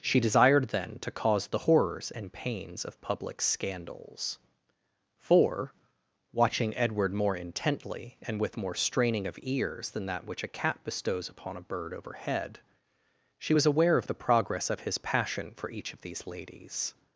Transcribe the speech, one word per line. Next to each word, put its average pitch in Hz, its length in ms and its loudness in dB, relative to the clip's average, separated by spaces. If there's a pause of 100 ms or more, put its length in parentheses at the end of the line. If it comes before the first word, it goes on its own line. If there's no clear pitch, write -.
She - 180 4
desired 120 500 6
then 95 320 -2
to 113 100 -6
cause 104 360 2
the - 220 0
horrors 104 400 4
and 104 220 -10
pains 90 540 -8
of - 160 -12
public 95 400 -4
scandals. - 960 -6 (800)
For, 135 560 4 (580)
watching 117 440 2
Edward 104 360 0
more 101 240 2
intently 98 840 -4
and 107 180 -4
with 107 180 -2
more 95 160 -4
straining 113 520 0
of 85 160 -6
ears 117 480 -4
than 101 160 -6
that 92 200 -6
which - 160 -6
a - 60 -6
cat - 360 -4
bestows 92 440 -4
upon 95 300 -10
a 92 100 -14
bird 87 240 -6
overhead, - 680 -6 (760)
she - 160 0
was 151 140 4
aware 156 320 6
of 117 80 2
the 110 100 -2
progress 104 540 2
of 104 120 -2
his - 180 -4
passion - 560 -2
for - 160 -6
each - 240 -8
of - 80 -20
these 87 240 -10
ladies. - 680 -8 (220)